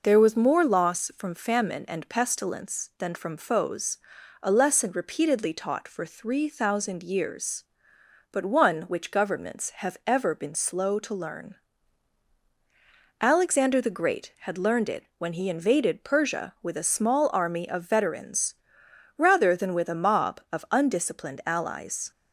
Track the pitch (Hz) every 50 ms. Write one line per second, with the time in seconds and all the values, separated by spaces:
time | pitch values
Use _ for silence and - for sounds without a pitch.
0 | - 208 208 214 220 220 220 226 226 254 302 349 349 269 202 185 175 175 175 -
1 | - - - - - 185 170 - - - 226 240 226 170 - 143 - - 165 165
2 | - _ - 233 247 240 - - 208 185 - - - - - - - - _ _
3 | 185 175 175 - - 165 156 - - - 247 208 - - - - - - - _
4 | _ - - - - - - _ - 196 196 233 269 294 285 - - 196 175 180
5 | 170 - - - 320 320 277 220 214 165 160 - - 165 139 - - - - -
6 | 170 165 - - - 220 254 285 302 294 - - 233 208 208 208 202 208 185 170
7 | 175 175 190 190 160 - - - - - - - _ _ _ _ _ _ _ _
8 | _ _ _ _ _ _ - 202 180 190 233 311 302 196 165 156 170 185 180 170
9 | - - - 202 208 196 180 143 - 90 - - - - - - - 185 - -
10 | _ 208 247 262 254 180 156 _ - 143 165 - - - - 180 190 196 202 214
11 | 214 - 214 190 175 156 - - - 208 196 _ _ _ _ _ _ _ _ _
12 | _ _ _ _ _ _ _ _ _ _ _ _ _ _ _ _ _ _ _ _
13 | _ _ _ _ - 240 302 349 370 - - 277 262 262 254 262 233 233 175 170
14 | 165 143 104 - - - _ _ - - 165 185 180 214 233 240 214 - - -
15 | _ _ _ _ 170 170 170 170 185 190 170 160 165 208 262 302 247 175 160 -
16 | _ - 277 302 302 254 - - - - _ _ - 175 170 - 165 - - -
17 | 214 226 254 285 302 - - 190 175 170 170 170 175 - 175 180 170 - 220 220
18 | 208 170 - - - - - - - - - _ _ _ _ - - _ - -
19 | _ _ _ - 302 359 392 349 233 180 180 175 202 185 175 175 170 - 175 165
20 | 175 202 214 185 131 92 - - _ _ - 160 - _ - 254 285 269 185 175
21 | - - - - - 143 139 131 - - 165 170 165 - - 73 - - - -
22 | - - _ _ _ _